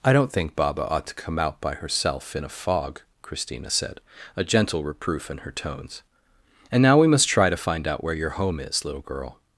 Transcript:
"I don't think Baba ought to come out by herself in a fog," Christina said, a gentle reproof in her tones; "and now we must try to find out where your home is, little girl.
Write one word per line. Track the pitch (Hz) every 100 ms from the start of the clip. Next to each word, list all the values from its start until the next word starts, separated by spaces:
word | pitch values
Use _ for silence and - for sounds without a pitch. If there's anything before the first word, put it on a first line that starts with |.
"I | 135
don't | 139 131
think | 95 80
Baba | - 73 73 -
ought | 78 -
to |
come | - - 80
out | 78 -
by | 76
herself | 71 80 - 87 67 -
in | 78
a | 73
fog," | - - 90 69 71 _ _
Christina | - - - 62 65
said, | - - - _ - - -
a |
gentle | 92 110 104 85
reproof | 73 73 - 76 -
in | 69
her | 78
tones; | - 82 69 - - _ _ _ _ _ _ _
"and | 123
now | 131 143
we | 160
must | 143 -
try | - 95
to | 85
find | - 82 78
out | 76
where | 82
your | 80 80
home | 85 98 78
is, | 67 -
little | 73 71
girl. | - 67 65 - _